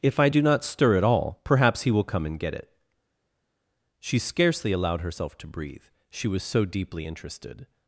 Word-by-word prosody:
"If 135 +1 +1
I 145 -1 +7
do 145 +1 +4
not 150 -1 +3
stir 120 -7 +3
at 95 - +2
all, 120 +1 +1
perhaps 130 -5 +4
he 130 - +1
will 105 -1 +2
come 90 -6 -4
and 80 0 -7
get - - -5
it." - - -12 1.3
She 120 - -1
scarcely 170 - +1
allowed 85 -2 -2
herself 85 -1 -8
to - - -15
breathe, 75 -3 -12 0.3
she - - -6
was 95 0 -3
so 115 -4 0
deeply 90 -4 -7
interested. 80 0 -13
105 Hz, 190 wpm, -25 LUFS, 85-135 Hz, 1.3 s, I